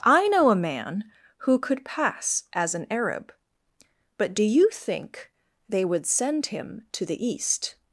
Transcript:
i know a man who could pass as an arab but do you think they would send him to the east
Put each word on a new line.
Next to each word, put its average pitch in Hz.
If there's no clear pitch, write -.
i 330
know 359
a 214
man 170
who 262
could -
pass -
as 170
an 165
arab 226
but 185
do 202
you 285
think -
they 190
would 175
send 294
him -
to -
the -
east -